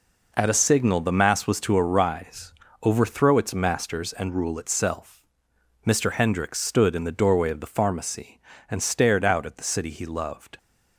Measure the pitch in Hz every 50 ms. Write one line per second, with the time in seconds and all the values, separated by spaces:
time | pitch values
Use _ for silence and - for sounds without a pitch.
0 | _ _ _ _ _ _ _ 123 107 107 110 - - - 151 135 123 110 92 85
1 | 80 90 90 95 98 101 104 - - - 98 - - - 104 95 87 87 90 98
2 | 92 85 78 82 90 - - - - - _ _ - _ - _ - 110 107 117
3 | 117 - - - 139 143 143 120 - - - 98 107 90 85 80 - - - 82
4 | 80 - - - 95 92 90 92 87 82 82 80 - - - - 110 92 82 -
5 | - - - _ _ _ _ _ _ _ _ _ _ _ _ _ _ 104 107 -
6 | - 101 - - 117 113 98 85 78 - - - - - - 127 110 92 82 85
7 | 82 82 82 - 107 98 95 87 85 80 78 76 78 - - - 107 101 90 82
8 | - - - - - - - _ _ - - - _ _ - 95 - - - -
9 | 127 117 107 95 95 98 92 82 76 78 - - - - - - 80 80 76 -
10 | 90 80 80 85 80 73 71 - - - - _ _ _ _ _ _ _ _